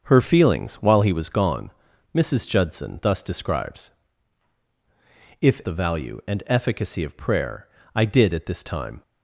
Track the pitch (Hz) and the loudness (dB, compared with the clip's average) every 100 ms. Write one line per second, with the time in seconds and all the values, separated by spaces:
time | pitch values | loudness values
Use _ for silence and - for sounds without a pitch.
0 | - 135 - 170 147 67 52 - 104 107 | 6 4 6 4 4 2 -4 -2 4 4
1 | 104 82 80 104 95 62 52 _ _ _ | 4 0 -2 -2 -2 -4 -10 _ _ _
2 | _ 160 160 131 - 104 85 - 50 - | _ -2 0 -2 0 0 0 -4 -10 -2
3 | 104 95 - 90 - 76 50 - - _ | -2 -2 -4 -8 -4 -4 -4 -14 -20 _
4 | _ _ _ _ _ _ _ _ _ _ | _ _ _ _ _ _ _ _ _ _
5 | _ _ _ _ 139 - - 82 87 82 | _ _ _ _ 2 2 -6 -2 -2 -2
6 | 64 53 - 98 - 123 - - 101 - | -6 -12 -6 -6 0 0 0 -4 -6 -4
7 | 76 - - 95 64 53 _ _ _ 113 | -6 -6 -2 -2 -2 -10 _ _ _ -2
8 | 110 127 104 80 - 87 - 78 57 57 | 2 4 4 2 -4 -8 -6 -8 -8 -12
9 | _ _ | _ _